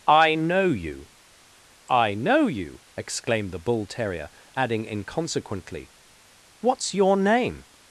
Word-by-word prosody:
"I 155 +1 +8
know 175 +4 +2
you! 80 - -4 0.8
I 100 - +4
know 260 - +3
you!" 85 - -7 0.2
exclaimed 105 -5 -3
the 95 - -9
bull 110 +4 -2
terrier, - - -6 0.3
adding 115 -4 -1
inconsequently, 105 - -7 0.7
"What's 255 -1 0
your 195 0 +4
name?" 215 +5 +2
130 Hz, 115 wpm, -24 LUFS, -, 0.8 s, I